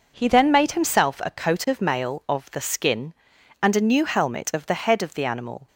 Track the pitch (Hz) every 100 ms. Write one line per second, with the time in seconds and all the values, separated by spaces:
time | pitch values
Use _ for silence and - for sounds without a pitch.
0 | _ - 240 247 285 285 294 339 320 -
1 | 143 - - - 165 170 - 269 175 127
2 | 127 147 - 139 - 143 - - 151 113
3 | 147 - _ _ _ _ 202 208 220 262
4 | 320 208 147 117 - 156 - 180 - 226
5 | 170 - 135 117 120 123 135